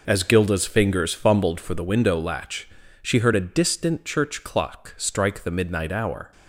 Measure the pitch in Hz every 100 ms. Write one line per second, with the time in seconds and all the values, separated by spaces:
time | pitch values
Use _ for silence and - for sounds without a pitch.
0 | - 101 - 113 104 95 - 113 101 92
1 | 82 - 110 104 92 82 - 85 87 110
2 | 110 85 82 80 - - - - - -
3 | - 123 120 101 90 - 170 - 165 165
4 | - - 143 - - - - - - -
5 | - - 98 - - 87 87 85 80 95
6 | 107 62 - _